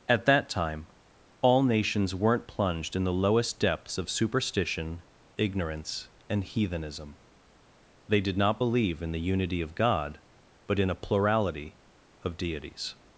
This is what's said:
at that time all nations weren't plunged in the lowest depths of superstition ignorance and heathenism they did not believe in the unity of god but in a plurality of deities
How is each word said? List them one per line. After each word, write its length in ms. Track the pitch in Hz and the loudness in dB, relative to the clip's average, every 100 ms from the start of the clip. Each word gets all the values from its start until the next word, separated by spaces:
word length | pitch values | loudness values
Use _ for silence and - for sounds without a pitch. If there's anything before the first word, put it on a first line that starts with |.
| - | 2
at 180 | 117 | 2
that 240 | - 139 - | 6 4 2
time 380 | 101 80 78 80 - _ _ - _ | -2 -2 -4 -12 -20 _ _ -20 _
all 220 | 127 127 | 4 6
nations 500 | 135 110 101 107 95 | 4 4 2 0 0
weren't 340 | 92 107 117 - | 2 2 2 -2
plunged 480 | - 95 82 78 | -2 0 0 -2
in 80 | 95 | -2
the 100 | 92 | 0
lowest 460 | 90 98 113 120 - | 2 4 2 0 0
depths 380 | 98 80 - - | 0 0 -4 -8
of 120 | 87 | -6
superstition 920 | - 110 131 - - 87 - 80 82 - _ - - | -2 -2 0 -2 -2 -2 -4 -6 -8 -14 _ -16 -4
ignorance 720 | 107 95 82 78 78 - - - - | -2 -2 -4 -4 -8 -12 -14 -20 -6
and 140 | 107 | -4
heathenism 760 | 95 117 101 85 76 73 73 73 - _ _ _ _ _ _ _ - | -2 -2 -2 -2 -6 -10 -14 -18 -20 _ _ _ _ _ _ _ 0
they 140 | 104 | 2
did 160 | 98 95 | 2 2
not 220 | 101 110 | 2 2
believe 440 | 123 120 101 80 | 2 2 0 -2
in 120 | 82 | -4
the 80 | 82 | -2
unity 400 | 87 95 92 90 | 0 0 0 -2
of 140 | 80 | -4
god 440 | 82 117 90 73 78 _ - _ _ - | -2 0 0 -4 -10 _ -20 _ _ -2
but 120 | 101 | 0
in 120 | 95 | 0
a 40 | |
plurality 840 | 85 - 104 101 110 95 76 78 - - _ _ _ | -2 0 2 4 2 0 -4 -12 -16 -20 _ _ _
of 140 | 92 85 | -8 -4
deities 580 | 87 76 - - - - - | -4 -4 -10 -12 -12 -12 -20